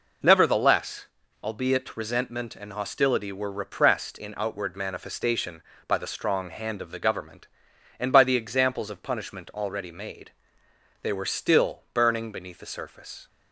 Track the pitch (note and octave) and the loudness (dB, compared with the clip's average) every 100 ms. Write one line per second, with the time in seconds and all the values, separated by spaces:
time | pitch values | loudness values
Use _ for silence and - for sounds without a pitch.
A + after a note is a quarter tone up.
0 | _ _ D3+ F#3 D#3 A2 C3 G2+ - - | _ _ 6 8 6 6 6 4 0 -14
1 | - _ _ _ G#2+ G#2+ C3 C3 - - | -16 _ _ _ -8 -2 0 0 -2 -8
2 | A2 A#2+ B2 A#2+ A#2 A2+ G#2 G#2 G2+ - | -2 -2 -2 -6 -8 -10 -10 -6 -6 0
3 | C#3 A#2+ G2+ G2 G#2 G2 F#2+ - D3 G2+ | 2 2 -2 -4 -4 -4 -8 4 4 4
4 | - - G#2 - A2 G2+ G2 F#2 G2 F#2 | -4 -12 -12 -4 -4 -2 -6 -4 -6 -6
5 | F#2+ - A#2+ A#2 - E2 - - - G2 | -8 -2 0 0 -4 -12 -20 -20 -2 -2
6 | F2+ - A2 F#2+ F2+ D#2+ A2 G#2 E2+ F2 | -2 -4 -2 -2 -2 -8 -6 -6 -8 0
7 | A2 G2+ D#2+ E2+ - _ _ _ - - | 0 0 -6 -18 -20 _ _ _ -20 -6
8 | B2+ C3+ B2+ B2+ A2 B2 C3 B2 G#2 G2 | 6 6 6 2 0 2 2 0 -6 -8
9 | - A#2 - F#2+ E2+ G#2 G2+ G2 F2+ E2+ | -4 -4 -4 -10 -10 -6 -4 -4 -8 -10
10 | G#2 F2 - _ _ _ _ _ _ _ | -12 -12 -18 _ _ _ _ _ _ _
11 | A2+ G2 F#2+ - - D#3+ F#2+ D#2 _ - | -4 -2 -2 -4 4 4 4 -2 _ 0
12 | A#2+ A#2 A2+ G2 F2+ F2+ E2+ - D#2 - | 2 0 -6 -10 -12 -14 -12 -10 -10 -14
13 | - - - _ _ | -18 -18 -20 _ _